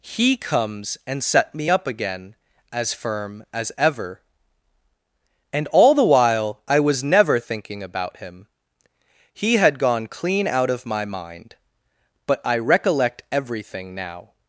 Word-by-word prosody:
He 250 +4 +2
comes 105 - -3
and 135 0 -5
set - - +3
me 155 +3 -2
up 185 -3 +2
again 100 -4 -6 0.4
as 120 -1 -1
firm 105 -1 -7
as 115 -1 -4
ever. 135 - -1 1.3
And 150 0 -3
all 280 - +7
the 285 -3 +4
while 110 - +3
I 145 +2 +4
was 145 -3 +1
never 185 -4 +5
thinking 105 -3 -9
about 90 -1 -7
him. 90 +3 -16 0.9
He 225 +3 +1
had 150 - +4
gone 120 -4 0
clean 190 - -2
out 130 0 0
of 125 0 -4
my 105 -2 -4
mind; 85 -4 -12 0.7
but - - 0
I 120 - 0
recollect 130 - +1
everything 110 -9 -6
now. 90 -2 -11
120 Hz, 140 wpm, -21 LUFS, 105-145 Hz, 1.3 s, all